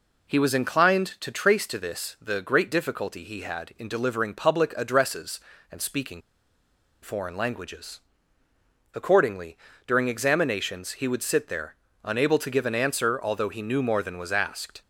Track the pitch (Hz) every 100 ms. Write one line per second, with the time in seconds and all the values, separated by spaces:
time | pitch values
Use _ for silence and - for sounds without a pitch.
0 | _ _ _ 143 139 131 123 160 175 190
1 | 185 - - - 196 208 - 110 87 85
2 | - - 107 101 92 131 117 156 143 -
3 | 101 90 87 104 90 85 82 - 113 117
4 | 123 113 107 - 156 160 160 - 117 131
5 | 131 85 - - - - _ - - 139
6 | 131 85 _ _ _ _ _ _ _ _
7 | - 104 90 90 120 98 87 - - -
8 | _ _ _ _ _ _ _ _ _ 117
9 | - 190 131 95 85 - - - - 123
10 | 123 113 139 156 151 101 - 90 90 -
11 | 131 123 - 156 - 87 76 _ _ _
12 | - 110 147 156 143 131 120 113 139 -
13 | 117 127 107 107 104 110 107 135 123 104
14 | 92 87 87 101 87 - - -